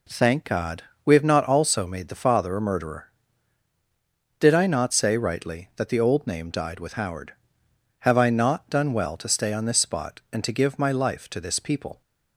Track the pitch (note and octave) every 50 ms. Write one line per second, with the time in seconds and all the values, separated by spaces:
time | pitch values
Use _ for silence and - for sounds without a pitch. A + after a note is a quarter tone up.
0 | _ - - - B2+ A#2+ B2+ D#3 _ - G#2 F2 E2+ E2 E2 E2+ - _ _ _
1 | _ C#3+ D3 C#3+ D3 D#3 D3+ D3 D3 - C3+ C#3+ D#3 - - A2+ F#2 F2 F#2 F#2
2 | F2+ E2+ - - - C3 A#2+ G#2+ F2 F2+ F#2 G#2 A2 G2+ F#2+ E2+ D#2+ D#2 D2+ D#2
3 | - _ _ _ _ _ _ _ _ _ _ _ _ _ _ _ _ _ _ _
4 | _ _ _ _ _ _ _ _ - D3+ D3+ E3+ F#3+ F#3+ D#3+ B2 B2 B2 - -
5 | - G#2 G#2+ A#2 A#2 F2+ E2+ - - E2 E2 E2+ F#2 _ _ - A2 - C3 A2+
6 | A#2 A#2+ C3+ D3 - - F2 E2 E2 E2+ - F2+ E2 E2 E2+ F2+ E2+ E2 - A#2
7 | G#2 F#2 E2 D2+ C2+ - - _ _ _ _ _ _ _ _ _ _ _ _ _
8 | - B2+ A#2+ B2 B2 A#2+ A#2 A2+ A#2 B2+ D3+ F#3+ _ _ - C#3+ D3 D3 B2 A2
9 | F2 D2+ D#2+ - - A2 - - - G#2+ G#2+ G#2+ A2 A2+ A#2 - - - - E2
10 | D2 D2 _ - _ _ - A2+ - - A2 C3 C3+ C#3 C3+ - C#3+ C#3 C3+ B2+
11 | C3 A#2+ D2+ - - - - F2+ E2+ F2+ - - _ - D3 - - D2 - _
12 | _ _ _ _ _ _ _